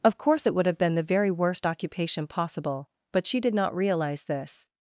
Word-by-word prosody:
Of 225 -2 +6
course 305 0 +3
it - - +3
would 185 0 +3
have 180 -2 +2
been 170 -2 +2
the 165 - +1
very 195 +5 +2
worst 180 0 0
occupation 165 -1 -2
possible, 150 -5 -4 0.2
but 185 -1 +1
she 255 - +2
did 245 -3 +1
not 195 -3 +1
realize 160 -6 -1
this. 140 -3 -6
175 Hz, 210 wpm, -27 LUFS, 160-190 Hz, 0.2 s, Of